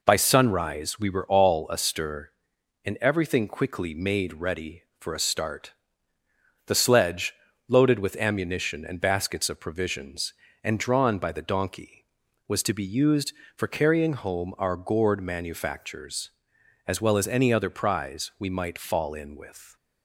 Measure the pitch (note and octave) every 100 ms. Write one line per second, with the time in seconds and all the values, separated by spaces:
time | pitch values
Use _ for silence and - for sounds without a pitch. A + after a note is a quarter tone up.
0 | - G#2 - C3 B2+ F#2 D#2+ D2 D#2 -
1 | G#2 F#2 - G2 F#2+ D#2+ D#2 E2+ - -
2 | D#2 D2 D2 _ _ _ _ _ - G#2
3 | B2+ D#3+ D#3 C3 G#2 - C3+ - F2 D#2
4 | F#2+ G2+ F2 D#2+ F2+ E2 D#2+ F2 _ _
5 | - D#2 - - D#2 C#2+ - _ _ _
6 | _ _ _ _ _ _ - G#2 - A#2+
7 | F2+ F2 - - _ _ - B2+ B2+ A2
8 | G2 - A2 G#2 F2 F2+ - D2 D#2+ F2
9 | F#2+ G2 - E2 - E2+ - E2 F2+ -
10 | C#2 C#2+ - _ - _ G#2+ G#2+ - C3
11 | B2+ G2+ E2+ D#2+ D#2 G2 F#2+ - - -
12 | _ _ _ _ - G2+ - G#2 F#2+ A#2
13 | D3 D3+ C3+ - - - - - D3+ E3
14 | D#3+ C3+ G2 F2+ F2+ - F#2+ F2 F2+ A2+
15 | G#2+ G2+ F2+ F2 E2+ D#2+ D#2+ C2+ - D2+
16 | C2+ - - _ _ _ _ _ - F#2
17 | A2 G#2 G2 B2 B2+ A2+ G2 - G#2+ F2+
18 | C2+ C#2+ - _ G2 F#2 F2 - - F2
19 | D2+ D2+ D2 C#2+ - - - _ _ _